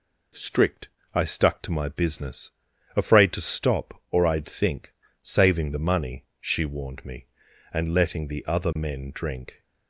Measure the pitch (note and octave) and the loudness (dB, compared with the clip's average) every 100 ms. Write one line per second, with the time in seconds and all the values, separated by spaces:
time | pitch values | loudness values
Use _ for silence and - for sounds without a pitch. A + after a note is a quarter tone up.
0 | _ _ _ - - - G#2 _ - _ | _ _ _ -4 -2 2 2 _ -20 _
1 | _ F2+ D#2+ - F#2+ - - D#2+ D2 - | _ -2 -2 2 2 2 -4 -4 -4 -2
2 | E2+ - C#2 - - _ _ _ _ - | -2 -2 -8 -10 -14 _ _ _ _ -4
3 | - A2 G2 - - - C3 F#2+ - - | 6 6 6 2 -4 0 0 0 -4 -20
4 | _ F2 E2+ D#2+ D2+ - F2+ C#2+ - _ | _ 2 2 0 -4 -2 -2 -2 -12 _
5 | _ _ - - F#2+ E2 D2+ D2 E2 F2+ | _ _ -2 4 4 4 -2 -2 0 0
6 | C2 B1+ _ _ - - D2+ C#2+ C2+ C2 | -2 -10 _ _ -6 -2 -2 -4 -8 -10
7 | - B1 _ _ _ _ _ E2 E2 F2 | -12 -14 _ _ _ _ _ -4 0 2
8 | E2+ E2 D2 D2 - E2+ E2+ D#2 D2+ C#2 | 0 -2 -6 -6 -2 -2 -2 -2 -4 -6
9 | C2+ - D#2 B1+ B1 - _ _ | -8 -6 -6 -6 -12 -18 _ _